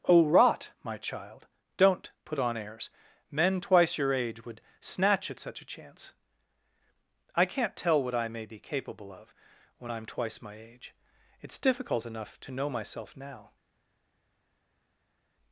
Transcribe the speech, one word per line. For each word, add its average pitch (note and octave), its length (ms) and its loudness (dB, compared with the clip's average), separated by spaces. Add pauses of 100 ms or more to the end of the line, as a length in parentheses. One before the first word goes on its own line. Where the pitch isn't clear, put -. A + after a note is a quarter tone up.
"Oh, E3+ 200 8
rot, F#3+ 460 4 (120)
my A2 140 -4
child. G#2+ 500 -10 (300)
Don't F#3 340 4 (140)
put - 140 -4
on A#2+ 180 0
airs. G#2+ 320 -8 (400)
Men F3 300 2
twice F3 380 6
your C3+ 160 0
age A#2 300 -4
would A#2 160 -10 (200)
snatch F#3+ 500 2
at C3+ 100 -8
such - 200 -8
a C3+ 60 -18
chance."" - 480 -14 (1200)
I F3+ 100 4
can't A3+ 300 -4
tell D#3 260 2
what B2 120 -2
I A#2 140 0
may A2+ 180 -8
be G#2+ 120 -14
capable G#2 540 -8
of G2 220 -18 (440)
when A#2+ 140 -8
I'm A2+ 160 -6
twice A2+ 340 -4
my G#2+ 140 -12
age. A2+ 400 -18 (460)
It's - 180 -6
difficult D3+ 480 0
enough A2+ 340 -10
to - 120 -12
know C3+ 180 -4
myself - 460 -6
now. C3 340 -14 (2000)